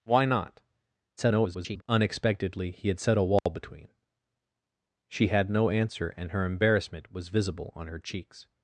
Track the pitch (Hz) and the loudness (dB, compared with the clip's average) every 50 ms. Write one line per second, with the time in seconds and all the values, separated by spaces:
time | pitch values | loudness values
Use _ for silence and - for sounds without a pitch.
0 | _ 113 117 127 135 131 127 107 85 - _ _ _ _ _ _ _ _ _ _ | _ 4 4 4 6 4 2 0 0 -4 _ _ _ _ _ _ _ _ _ _
1 | _ _ _ - - 117 107 110 113 90 87 92 87 - 107 92 - - 117 110 | _ _ _ 0 2 4 4 4 2 2 -2 -8 -8 -8 -10 -10 -2 0 2 4
2 | 107 101 - - - 113 104 - 98 92 - 98 92 90 87 - - 101 92 - | 4 2 0 0 0 0 0 0 -4 -6 -4 -4 -6 -6 -8 -2 -2 -2 -2 0
3 | - 120 110 104 95 90 101 98 _ - 80 - - - 76 76 76 - _ _ | 2 2 4 4 4 4 2 2 _ -2 -6 -6 -12 -14 -18 -20 -20 -20 _ _
4 | _ _ _ _ _ _ _ _ _ _ _ _ _ _ _ _ _ _ _ _ | _ _ _ _ _ _ _ _ _ _ _ _ _ _ _ _ _ _ _ _
5 | _ _ - - 117 90 107 101 98 95 104 107 113 101 98 110 113 107 - - | _ _ -2 0 0 2 2 2 0 2 2 2 2 2 2 0 0 -2 -4 -6
6 | 85 85 - - 90 87 - 101 92 90 92 90 107 110 110 98 - - - 80 | -6 -6 -6 -8 -10 -6 -4 -4 -2 -2 0 2 2 4 4 2 0 -4 -12 -14
7 | - - - 92 87 87 92 110 101 92 80 78 73 69 _ 80 82 80 82 80 | -16 -12 -12 -12 -10 -2 -2 0 0 0 -6 -8 -12 -12 _ -12 -12 -10 -10 -12
8 | - - - 95 85 _ - - - _ _ _ | -12 -10 -12 -12 -12 _ -20 -20 -20 _ _ _